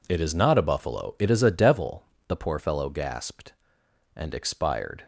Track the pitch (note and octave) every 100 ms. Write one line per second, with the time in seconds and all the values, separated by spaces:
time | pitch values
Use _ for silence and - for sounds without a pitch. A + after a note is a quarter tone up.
0 | - F2 D#2+ D#2+ B2 C3+ D2+ D2 - A1
1 | G1+ - G2+ A2+ A#2+ E2+ A2+ A2 D2 -
2 | _ _ _ - F2 D2+ - D2 C#2 C#2+
3 | C#2+ A#1+ - - - _ _ _ _ _
4 | _ - D#2 - - - D#2+ A#1 G1+ -